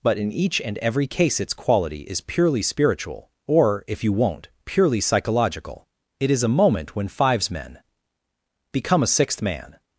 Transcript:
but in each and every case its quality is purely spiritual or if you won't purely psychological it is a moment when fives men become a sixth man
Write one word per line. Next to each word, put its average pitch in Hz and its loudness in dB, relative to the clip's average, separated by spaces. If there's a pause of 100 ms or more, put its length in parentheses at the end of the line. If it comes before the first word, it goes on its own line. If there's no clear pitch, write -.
but 110 2
in 104 -2
each 175 -2
and 104 -6
every 123 -2
case - 0
its 95 -4
quality 80 0
is - -8
purely 156 0
spiritual 92 -2 (180)
or 117 4
if 107 -6
you 104 2
won't 101 -2 (160)
purely 139 2
psychological 101 -2 (320)
it 135 0
is 123 2
a 113 2
moment 123 2
when 101 -2
fives 127 0
men 65 -10 (920)
become 147 0
a 110 2
sixth - 0
man 78 -6 (200)